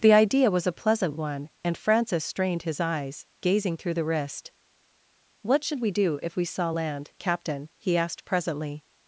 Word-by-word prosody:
The 220 -1 +10
idea 215 +4 +7
was 180 -3 +1
a 180 - +3
pleasant 200 -4 +1
one, 150 -1 -5
and 175 -1 0
Francis 215 -7 +2
strained 185 -3 -1
his 160 -4 -3
eyes, 155 -5 -3
gazing 185 -2 +2
through 170 +1 -3
the 165 -1 0
wrist. 155 -3 -3 0.9
"What 270 +7 +3
should 300 -4 -2
we 225 -4 +1
do 180 -7 +1
if 170 0 -5
we 180 - +1
saw 175 -1 -2
land, 155 -3 -3
captain?" 160 -5 -2
he 180 -4 +1
asked 170 0 -2
presently. 155 -5 -2
170 Hz, 180 wpm, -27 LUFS, 155-200 Hz, 0.9 s, The